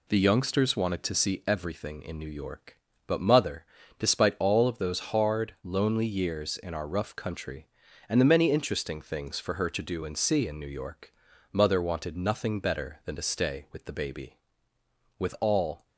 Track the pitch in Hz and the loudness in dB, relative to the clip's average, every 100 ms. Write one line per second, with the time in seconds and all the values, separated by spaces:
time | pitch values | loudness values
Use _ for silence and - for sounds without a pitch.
0 | _ 104 95 110 135 - 131 - 90 90 | _ 4 6 4 2 0 0 0 0 -2
1 | - - 101 95 - 101 87 82 76 76 | -4 -2 0 -2 -2 -2 -4 -8 -10 -10
2 | - 80 78 73 69 67 - _ _ _ | -10 -10 -8 -8 -10 -12 -16 _ _ _
3 | - 90 95 123 87 73 _ - - _ | -6 -2 6 6 6 -10 _ -20 -20 _
4 | 107 - 107 - 95 107 123 117 - 90 | -2 4 4 4 2 4 4 0 -4 -4
5 | - 110 107 110 110 - 90 95 107 113 | -2 2 2 0 -4 -8 -2 0 2 2
6 | 113 95 90 78 76 - 90 80 76 95 | 0 0 -2 -2 -6 -8 -6 -6 -2 -4
7 | - - 95 85 - 67 - _ _ - | -4 -8 -8 -8 -10 -12 -16 _ _ -20
8 | - 117 131 165 170 151 - 95 - 78 | 0 4 6 6 6 2 0 -4 -4 -8
9 | - 76 71 - - 85 87 - 85 85 | -6 -8 -6 -8 -8 -4 -4 -4 -6 -6
10 | 78 76 - 156 98 73 71 69 67 - | -6 -4 0 0 0 -6 -8 -8 -10 -12
11 | - _ _ - _ 98 104 92 87 82 | -20 _ _ -20 _ 4 4 4 2 -2
12 | 90 80 90 107 113 104 95 87 67 - | -4 -2 -2 -2 -4 -2 -2 -2 -6 -10
13 | - 73 - - 82 69 - - - 71 | -10 -6 -6 -2 -4 -4 -10 -12 -10 -6
14 | 71 69 65 _ _ _ _ _ _ _ | -6 -6 -14 _ _ _ _ _ _ _
15 | _ _ 92 - 110 104 82 - _ | _ _ -6 0 2 2 0 -6 _